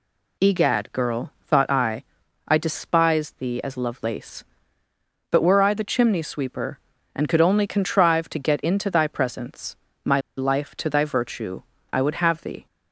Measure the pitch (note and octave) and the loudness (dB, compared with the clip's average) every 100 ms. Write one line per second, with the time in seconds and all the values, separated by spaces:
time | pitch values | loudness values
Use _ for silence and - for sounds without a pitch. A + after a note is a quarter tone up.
0 | _ _ _ _ G3 F3+ C#3+ A2+ - - | _ _ _ _ 2 4 2 2 -4 -4
1 | B2 A#2 C3+ _ _ C#3+ C3+ C#3 A#2+ A2+ | -2 -4 -6 _ _ 2 2 0 0 -4
2 | _ _ _ _ - D#3 D#3+ - - E3 | _ _ _ _ -2 0 0 -6 0 2
3 | E3 D#3+ D3+ _ B2+ A#2+ - B2+ B2 A#2+ | 4 2 -2 _ -6 -4 -6 -4 -6 -4
4 | A2+ F2+ - - - _ _ _ _ _ | -6 -6 -10 -18 -20 _ _ _ _ _
5 | _ _ _ D#3+ E3+ G3 G3 G#3 G#3 - | _ _ _ 2 4 4 4 0 -4 0
6 | A#3 F#3 D#3 - C3 C3 B2 C#3+ _ _ | 2 0 -4 -6 -6 -4 -6 -8 _ _
7 | _ - C#3+ D#3 E3+ G#3 G3+ G3+ F#3 - | _ -4 0 4 4 2 0 -2 0 4
8 | E3+ E3 E3 D3+ C#3 D3 D#3+ G3 G3+ F3 | 4 2 -2 -4 0 0 0 -2 0 0
9 | D#3 - B2+ - A#2+ - - - _ _ | 0 0 -2 -2 -12 -12 -16 -16 _ _
10 | - C#3 - - C3+ C#3 D3 - D3+ D3 | -2 0 -2 -4 0 -2 -4 -8 -2 -2
11 | D3+ B2+ A#2+ - G#2 F#2+ _ _ _ C3 | 0 -2 -4 -6 -8 -8 _ _ _ -2
12 | C#3 D3+ E3+ D#3+ - - - _ _ | -2 0 -2 -2 -8 -12 -16 _ _